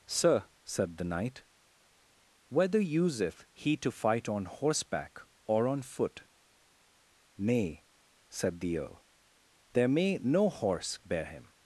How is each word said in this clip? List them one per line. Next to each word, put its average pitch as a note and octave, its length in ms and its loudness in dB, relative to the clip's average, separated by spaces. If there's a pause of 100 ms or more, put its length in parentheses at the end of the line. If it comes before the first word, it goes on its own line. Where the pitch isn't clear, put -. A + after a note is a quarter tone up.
Sir, D3 400 2 (180)
said F2 340 -2
the F2 60 -4
knight, F2 400 -4 (1040)
whether F3+ 300 2
useth D3+ 720 0
he D3 240 0
to C3 140 -2
fight A2+ 360 0
on G#2 180 -2
horseback F#2 760 -4 (240)
or A2 220 2
on C#3 140 -2
foot? - 420 -4 (1120)
Nay, G2 480 0 (440)
said F2 300 -4
the E2+ 180 -2
earl, - 260 -10 (720)
there B2 140 4
may E3+ 340 2
no F3+ 280 4
horse - 560 -2
bear E2 200 -2
him. D2 260 -16 (140)